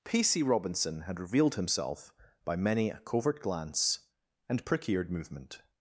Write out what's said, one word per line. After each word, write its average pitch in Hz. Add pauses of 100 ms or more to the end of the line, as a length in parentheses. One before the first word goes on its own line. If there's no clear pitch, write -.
P. 233
C. -
Robinson 95
had 90
revealed 127
himself 85 (300)
by 85
many 107
a -
covert 143
glance - (400)
and 123
prick -
eared 90
movement. 78 (180)